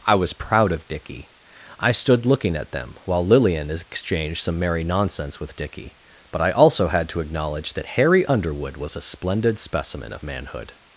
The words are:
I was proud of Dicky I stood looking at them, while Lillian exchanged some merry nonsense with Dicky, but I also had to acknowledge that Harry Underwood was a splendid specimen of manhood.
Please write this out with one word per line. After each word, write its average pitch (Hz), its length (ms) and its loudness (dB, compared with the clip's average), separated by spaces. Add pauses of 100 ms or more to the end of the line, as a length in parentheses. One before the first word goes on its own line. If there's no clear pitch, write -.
I 107 100 6
was 90 180 2
proud 110 380 2
of 82 160 -4
Dicky - 420 -12 (500)
I 113 120 2
stood 120 360 4
looking 120 280 2
at 69 180 -6
them, 62 320 -8
while 87 200 0
Lillian 90 460 6
exchanged 80 720 -4
some 85 160 -2
merry 85 240 0
nonsense 85 560 -2
with - 160 -10
Dicky, - 420 -10 (340)
but 80 100 -4
I 90 100 2
also 123 380 6
had 82 200 0
to 85 120 -4
acknowledge 78 520 -4
that - 220 -10
Harry 170 320 4
Underwood 73 500 -2
was 71 180 -8
a 71 60 -8
splendid 107 560 0
specimen 64 560 -4
of - 120 -12
manhood. 65 520 -10 (220)